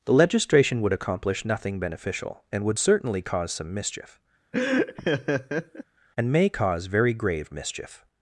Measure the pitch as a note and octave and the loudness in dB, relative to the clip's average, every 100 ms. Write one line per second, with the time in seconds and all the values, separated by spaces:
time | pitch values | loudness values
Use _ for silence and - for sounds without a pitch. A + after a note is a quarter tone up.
0 | - B2+ F3 A#3 - D3 C3+ B2 G#2 F#2+ | 4 6 6 4 4 4 6 2 0 0
1 | - F#2 G2 F#2+ A2 G#2+ G2 G2 F2+ E2 | -2 -2 -2 -2 -2 -4 -4 -4 -6 -6
2 | G2+ - - - _ G#2 G#2 G#2+ - G#3 | -8 -6 -8 -12 _ -2 0 0 2 2
3 | B2 F#2+ - F2+ E2+ - D#2+ G2 - - | 2 -4 -2 -4 -4 -6 -6 -6 -6 -10
4 | - _ _ _ _ - C4 C4 - - | -16 _ _ _ _ -4 0 0 0 -2
5 | F3+ C#3 - C#3 - D3+ E3 - - _ | -2 -2 0 -2 -2 -6 -6 -16 -18 _
6 | _ - A#2+ D3+ G3 - G2+ F2 F#2 G#2 | _ -4 2 2 2 2 0 0 0 2
7 | A#2+ A2+ G#2+ D#2+ D2 D2 - - - - | 2 2 -2 -2 -6 -10 -10 -10 -14 -20
8 | _ _ | _ _